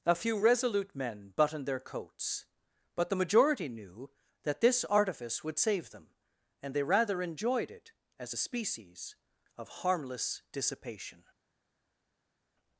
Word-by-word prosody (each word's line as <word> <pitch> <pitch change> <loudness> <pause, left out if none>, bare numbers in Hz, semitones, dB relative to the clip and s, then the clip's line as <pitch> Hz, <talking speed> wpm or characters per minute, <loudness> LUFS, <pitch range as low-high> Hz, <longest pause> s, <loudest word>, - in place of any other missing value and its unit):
A 175 +1 +5
few 220 +4 -1
resolute 225 - +3
men 105 -7 -6
buttoned 150 -2 +2
their 135 -2 -2
coats, - - -5 0.5
but 175 - 0
the 200 - +1
majority 220 - +4
knew 115 +2 -12 0.3
that 145 +6 -2
this 245 +1 +6
artifice 190 - +1
would 155 0 -2
save 200 -5 +2
them, - - -19 0.5
and 140 -1 -7
they 145 -1 +1
rather 200 +2 +3
enjoyed 220 - -1
it 455 0 -17 0.3
as - - -6
a - - -4
species 115 - -3 0.4
of - - -11
harmless 145 -10 -2
dissipation. - - -4
175 Hz, 130 wpm, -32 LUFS, 135-220 Hz, 0.5 s, this